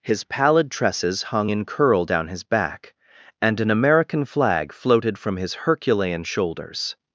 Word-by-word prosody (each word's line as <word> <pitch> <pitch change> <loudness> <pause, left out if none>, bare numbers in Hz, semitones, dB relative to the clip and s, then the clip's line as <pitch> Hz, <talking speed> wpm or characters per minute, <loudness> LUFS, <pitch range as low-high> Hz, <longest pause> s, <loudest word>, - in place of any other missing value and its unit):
His 110 - -2
pallid 150 +1 +3
tresses 95 -6 -1
hung 105 -1 -1
in 105 0 -2
curl 120 -8 +2
down 80 -1 -1
his 90 0 -10
back, - - -3 0.5
and 110 0 +2
an 110 -1 +1
American 150 +6 +3
flag 140 0 0
floated 115 -4 +1
from 100 -4 -5
his 90 -1 -5
Herculean 95 - 0
shoulders. 80 0 -4
110 Hz, 150 wpm, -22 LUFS, 95-140 Hz, 0.5 s, pallid